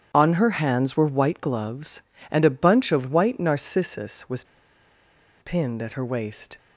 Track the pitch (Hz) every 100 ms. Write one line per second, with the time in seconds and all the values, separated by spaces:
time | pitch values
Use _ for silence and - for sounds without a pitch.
0 | _ 143 156 170 226 185 151 123 135 -
1 | 151 135 139 - 151 117 107 127 156 -
2 | _ _ - 151 156 131 175 233 - 151
3 | 131 160 214 254 170 143 - 190 175 -
4 | 107 - - 123 - _ _ _ _ _
5 | _ _ _ _ - 175 135 113 113 -
6 | 123 123 107 - - - _